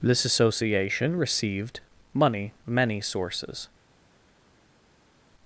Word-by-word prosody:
This 125 +1 +4
association 110 - +2
received 110 - -1 0.3
money 110 -8 +1
many 120 -3 0
sources. 95 -3 -5
115 Hz, 65 wpm, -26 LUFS, 100-125 Hz, 0.3 s, This